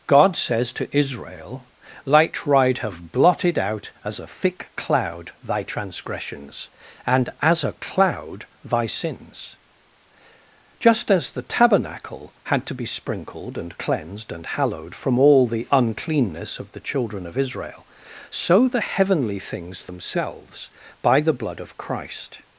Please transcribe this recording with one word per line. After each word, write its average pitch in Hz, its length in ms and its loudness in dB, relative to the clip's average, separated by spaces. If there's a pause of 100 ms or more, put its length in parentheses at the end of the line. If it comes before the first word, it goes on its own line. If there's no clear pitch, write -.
God 160 280 6
says 120 380 -2
to - 220 -6
Israel:/ 104 720 -4 (380)
light 151 400 4
ride 135 340 4
have 87 320 -8
blotted 165 460 4
out 104 340 -2 (120)
as - 160 -6
a 82 80 -10
thick - 480 -4
cloud 87 560 -2 (120)
thy 104 200 -2
transgressions, - 1040 -8 (360)
and 127 240 2 (120)
as 160 220 2
a 110 100 -2
cloud 98 720 -2 (180)
thy 117 220 0
sins. - 720 -8 (1200)
Just 226 320 4
as 175 200 2
the 127 100 -8
tabernacle 92 920 0 (120)
had 135 220 2
to - 60 -6
be 123 120 -4
sprinkled 101 720 -6
and 85 200 -8
cleansed 107 540 -4
and 82 140 -10
hallowed 87 500 -4
from 123 240 0
all 139 260 8
the 113 260 -4
uncleanness 117 840 0
of 104 140 -10
the - 80 -14
children 104 460 -4
of 85 120 -6
Israel, 104 480 -6 (440)
so 220 380 4
the 247 140 0
heavenly 165 600 0
things 90 480 -8
themselves - 840 -8 (300)
by 131 200 6
the 151 120 2
blood 98 280 -6
of - 160 -12
Christ. - 640 -10 (180)